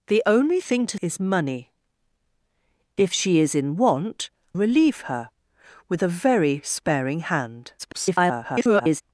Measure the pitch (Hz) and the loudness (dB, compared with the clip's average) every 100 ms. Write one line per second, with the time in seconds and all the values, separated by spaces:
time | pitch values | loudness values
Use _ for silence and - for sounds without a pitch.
0 | - 214 226 220 294 359 - 247 240 202 | 0 0 4 4 4 0 0 -2 0 -4
1 | 170 - 190 190 143 127 120 _ _ _ | -6 -4 -2 0 0 -6 -12 _ _ _
2 | _ _ _ _ _ _ _ _ _ - | _ _ _ _ _ _ _ _ _ -2
3 | 190 - 190 165 156 147 139 165 247 139 | -2 0 2 2 2 0 -2 2 2 2
4 | 208 - - _ _ 175 208 262 320 - | -4 -8 -14 _ _ -4 0 4 2 0
5 | - 123 120 _ _ _ - - _ 175 | -8 -8 -8 _ _ _ -20 -20 _ -2
6 | 185 175 262 240 147 143 - - - 143 | -2 0 2 2 2 0 -6 -6 -2 -2
7 | 131 156 160 160 117 117 120 _ - - | -2 -4 -4 -4 -4 -12 -20 _ -16 -6
8 | - 180 175 120 - 170 240 202 160 156 | -2 2 2 0 -4 -2 2 2 2 -2
9 | _ | _